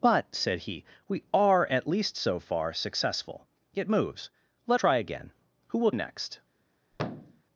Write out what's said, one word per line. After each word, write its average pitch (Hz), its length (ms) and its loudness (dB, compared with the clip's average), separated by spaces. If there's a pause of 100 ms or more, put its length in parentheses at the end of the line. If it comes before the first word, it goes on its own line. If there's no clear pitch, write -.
"But," 208 340 4
said 90 260 -2
he, 85 220 -8 (240)
"we 196 140 -4 (100)
are 190 360 6
at 131 200 0
least 196 300 -2
so 90 240 0
far 82 320 -2
successful: - 760 -6 (280)
it 190 160 -4
moves. 113 400 -2 (360)
Let 240 140 2
try 151 220 4
again. 80 340 -8 (360)
Who 233 100 -4
will 233 140 2
next?" - 480 -6 (1160)